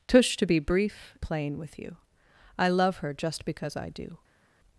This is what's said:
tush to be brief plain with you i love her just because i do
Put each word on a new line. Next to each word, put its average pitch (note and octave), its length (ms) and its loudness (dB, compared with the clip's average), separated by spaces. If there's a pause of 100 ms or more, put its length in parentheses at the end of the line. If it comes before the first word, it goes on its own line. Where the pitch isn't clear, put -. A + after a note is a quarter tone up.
tush B3 300 8
to - 80 0
be F3 140 2
brief F#3 600 -2
plain D3 380 -4
with D#3 200 -12
you - 180 -12 (600)
i F3+ 100 2
love F#3 300 2
her C#3+ 160 -6
just D#3+ 300 -4
because D#3 320 -6
i E3+ 140 -8
do - 280 -12 (600)